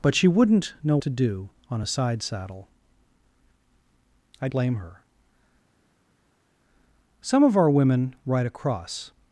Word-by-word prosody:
But 140 Hz, -1 st, +2 dB
she 185 Hz, -, +5 dB
wouldn't 215 Hz, 0 st, +4 dB
know 150 Hz, -1 st, +2 dB
to 145 Hz, -, -4 dB
do 110 Hz, -7 st, -3 dB, 0.2 s
on 115 Hz, -2 st, -4 dB
a 105 Hz, -, -6 dB
side 120 Hz, -2 st, -2 dB
saddle." 95 Hz, -2 st, -9 dB, 1.7 s
"I 130 Hz, -, -3 dB
blame 125 Hz, -2 st, -1 dB
her. 90 Hz, -3 st, -14 dB, 2.2 s
Some 270 Hz, +3 st, +4 dB
of 260 Hz, -7 st, +4 dB
our 170 Hz, -6 st, +5 dB
women 130 Hz, -2 st, +2 dB
ride 130 Hz, -1 st, 0 dB
across. 120 Hz, -, -7 dB
130 Hz, 120 wpm, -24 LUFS, 115-150 Hz, 2.2 s, she